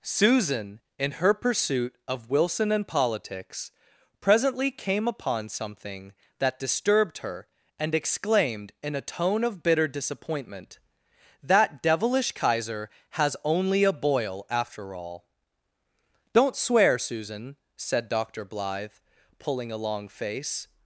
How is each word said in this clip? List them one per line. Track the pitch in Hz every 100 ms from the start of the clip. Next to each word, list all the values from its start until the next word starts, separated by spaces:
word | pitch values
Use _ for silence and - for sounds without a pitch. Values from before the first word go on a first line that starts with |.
Susan, | - - 214 262 165 127 101 104 _ _
in | 139
her | - 185
pursuit | 208 247 233 - 131 123 _ -
of | 127 113
Wilson | 143 175 - 214
and | 214 208
politics, | 160 127 110 - 95 - - - _ _ _ _ _
presently | 196 220 269 247 269
came | - - 196 226
upon | 220 143 117 107
something | - 107 104 104 95 98 _ _ _
that | 135 -
disturbed | 131 - 202 208 202 -
her | 107 90 - _ _ _
and | 156
exclaimed | 156 - - 208 220 143 107 104 _
in | 147
a | 147
tone | - - 175 214
of | 233 190
bitter | 170 160 156
disappointment, | 139 - 139 - 151 117 98 - - _ _ _ _ _ _
"That | 139 190 190 143
devilish | 160 160 233 262 247
Kaiser | - 131 117 110 107 107 _ _
has | - 147 -
only | 151 170 190 196
a | 196
boil | 151 143 135 104 95 -
after | 120 120 - 98
all." | 92 87 87 _ _ _ _ _ _ _ _ _ _ _
"Don't | 220 269
swear, | - - 233 180 123
Susan," | - 117 104 104 123 143 _ -
said | - 123 113
Doctor | 113 113 -
Blythe, | 98 107 98 98 104 _ _ _ _ _
pulling | - 131 117
a | 110
long | 110 107 101
face. | - 107 113 147 - - _